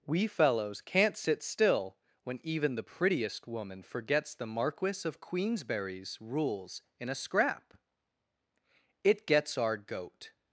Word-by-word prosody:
We 175 +9 +2
fellows 115 - +3
can't 200 +3 +4
sit 155 - 0
still 95 - +3 0.3
when 125 0 -6
even 155 -4 0
the 110 - -4
prettiest 170 - 0
woman 100 -5 -8
forgets 150 +8 -1
the 125 -5 -7
Marquis 165 - -2
of 160 - -5
Queensberry's 130 - -3
rules 110 - -3 0.2
in - - -6
a - - -2
scrap! - - +1 1.3
It 210 +2 +4
gets 150 -1 +4
our 110 -2 +1
goat!" 100 -3 -10
145 Hz, 130 wpm, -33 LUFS, 110-170 Hz, 1.3 s, can't